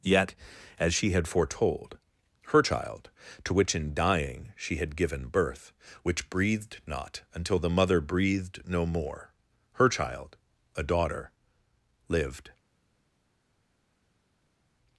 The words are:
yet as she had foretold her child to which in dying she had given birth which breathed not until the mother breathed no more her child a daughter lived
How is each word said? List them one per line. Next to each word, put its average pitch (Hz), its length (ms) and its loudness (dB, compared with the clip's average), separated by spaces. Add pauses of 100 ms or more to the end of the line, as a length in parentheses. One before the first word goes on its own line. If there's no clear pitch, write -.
yet 95 340 4 (440)
as 85 140 2
she 101 180 0
had 87 160 2
foretold - 680 0 (500)
her 151 160 6
child - 480 -6 (340)
to 90 100 -2
which 92 220 4
in 76 180 -4
dying 82 600 -2
she - 220 -6
had 78 180 -4
given 69 320 -2
birth 69 440 -2 (300)
which - 280 -2
breathed 107 560 -2
not - 360 -10 (120)
until 87 240 0
the 85 120 0
mother 92 300 4
breathed 92 640 -2
no 87 200 0
more 82 480 -6 (400)
her 127 140 6
child - 480 -2 (400)
a 76 80 -4
daughter 85 480 0 (760)
lived 73 440 -2 (2500)